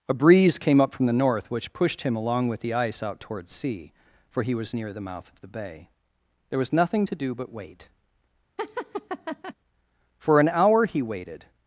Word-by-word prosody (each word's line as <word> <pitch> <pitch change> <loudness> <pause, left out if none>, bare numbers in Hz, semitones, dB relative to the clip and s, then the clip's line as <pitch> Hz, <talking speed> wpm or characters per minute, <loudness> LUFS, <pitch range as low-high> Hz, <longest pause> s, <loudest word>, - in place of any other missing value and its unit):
A - - +2
breeze 175 +6 +7
came 140 -3 +5
up 135 0 +2
from 135 -1 -1
the 120 - +1
north, 120 -5 0
which 115 -2 -6
pushed 175 -2 -1
him 130 -5 -2
along 120 +3 -1
with 115 -3 -5
the 115 0 -5
ice 115 -2 -2
out 105 -3 -7
toward 95 -6 -11
sea, - - -7 0.4
for 130 - -3
he 125 +2 -3
was 115 0 -7
near 110 -4 -6
the 105 - -11
mouth 90 -2 -12
of - - -35
the - - -19
bay. 95 -6 -13 0.6
There 135 - -3
was 130 +2 -3
nothing 175 +6 +2
to - - -7
do 130 -3 -5
but 125 0 -11
wait. 105 -4 -16 2.3
For 150 -1 +5
an 150 - +5
hour 205 +7 +5
he 155 -7 -3
waited. 95 -7 -10
125 Hz, 195 wpm, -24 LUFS, 110-150 Hz, 2.3 s, breeze